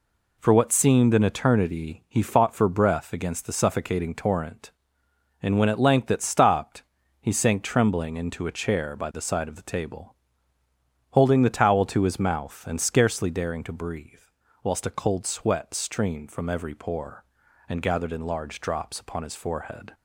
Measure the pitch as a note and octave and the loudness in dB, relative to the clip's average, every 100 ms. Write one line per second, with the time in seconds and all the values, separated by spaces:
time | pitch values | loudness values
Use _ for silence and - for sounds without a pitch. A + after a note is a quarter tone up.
0 | _ _ _ _ - A2 A#2+ - C#3+ B2+ | _ _ _ _ 6 6 6 2 6 6
1 | A#2+ A2+ G2+ - C3 A#2 F2 E2 D#2+ - | 6 6 4 2 2 4 2 -2 -8 -12
2 | _ A2 G#2 A#2+ A2+ - G#2 F#2+ G#2 D#2+ | _ -2 2 2 2 2 0 4 2 2
3 | - E2+ F2 F2 - - G2+ - - F#2 | -4 -6 -6 -6 -8 0 0 0 -4 -4
4 | E2 E2+ A2 F#2 D#2 - - _ _ _ | -4 -2 -2 -2 -4 -12 -20 _ _ _
5 | _ _ _ _ G2+ G2+ G#2+ A2 C3+ C3+ | _ _ _ _ -2 2 2 2 2 2
6 | - G2+ - - A#2+ D#2+ - - _ _ | 0 -4 -2 4 4 4 -4 -20 _ _
7 | _ _ A2+ G2+ A#2+ G2+ - B2 A2 F2+ | _ _ -4 0 0 0 0 2 2 2
8 | D#2+ D#2+ E2+ - F2 - - F#2+ D2 D2 | -4 -6 -8 -6 -8 -4 -2 -2 -4 -8
9 | D#2 D#2 - F2 D#2+ E2 - F#2 D#2 D#2 | -8 -8 -4 -4 -4 -12 -8 -8 -8 -12
10 | E2+ _ _ _ _ _ _ _ _ _ | -18 _ _ _ _ _ _ _ _ _
11 | _ C3+ C3 C3+ B2 - G#2+ G2 F#2+ G#2 | _ 2 4 4 2 4 4 4 2 0
12 | F#2+ - F#2+ D#2+ C#2 - - D#2+ - C3 | 0 0 -2 -2 -8 -16 -10 -6 0 2
13 | A#2 - F#2 F2 E2+ E2 D2+ E2+ E2+ D#2+ | 2 0 -4 -4 -4 -6 -10 -10 -10 -10
14 | - _ _ _ _ _ F#2+ F2 F#2 - | -16 _ _ _ _ _ -6 -4 -6 -4
15 | A2 F#2 - - A2+ E2+ - - - - | -2 -2 -6 -4 -2 -2 -4 -10 -6 -2
16 | G2+ D#2 D2+ - F2 E2+ D#2+ D2 - E2 | -2 -4 -10 -8 -6 -6 -8 -10 -8 -8
17 | C#2 - _ _ _ _ _ F2 F2+ E2+ | -8 -16 _ _ _ _ _ -4 -2 -2
18 | E2 E2 E2 D#2+ D#2 - - D#2+ - - | -4 -6 -6 -6 -8 -10 -6 -6 -6 -14
19 | - E2+ D#2 - F2 D#2+ - D#2 - _ | -10 -10 -10 -10 -6 -6 -8 -16 -18 _